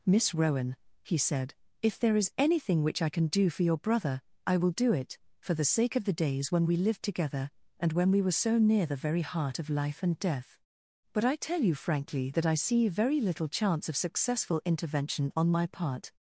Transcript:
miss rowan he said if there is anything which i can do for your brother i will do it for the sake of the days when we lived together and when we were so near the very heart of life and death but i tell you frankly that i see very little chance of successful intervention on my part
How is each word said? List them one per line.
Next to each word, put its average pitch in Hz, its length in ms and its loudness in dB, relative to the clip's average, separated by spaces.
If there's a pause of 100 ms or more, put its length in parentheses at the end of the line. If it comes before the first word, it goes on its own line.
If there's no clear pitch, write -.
miss 196 280 4
rowan 139 440 0 (260)
he 170 140 -2
said 135 360 -2 (300)
if 220 160 0
there 220 160 2
is 208 200 0
anything 285 460 2
which 151 220 0
i 156 60 0
can 165 180 0
do 190 240 2
for - 100 -6
your 165 160 2
brother 165 460 -2 (240)
i 185 100 2
will 180 140 2
do 240 240 0
it - 240 -4 (220)
for - 120 -4
the 156 120 0
sake 233 300 0
of 226 100 0
the 196 100 0
days 139 360 -2
when 170 140 2
we 170 140 2
lived 208 240 0
together 143 480 -4 (280)
and 160 140 0
when 180 180 2
we 196 120 4
were 185 100 0
so 226 260 0
near 214 280 4
the 143 100 -2
very 160 240 -2
heart 151 380 -4
of 151 100 -8
life 147 340 -2
and 175 160 0
death 143 400 -4 (540)
but 214 140 0
i 277 100 2
tell 330 240 -4
you 190 140 4
frankly 139 560 -2
that 160 160 0
i 160 80 2
see 233 340 0
very 233 320 0
little 175 280 -2
chance 170 420 -2
of 147 60 -6
successful - 680 -2
intervention 147 720 -2
on 165 140 2
my 170 160 2
part 139 460 -6 (260)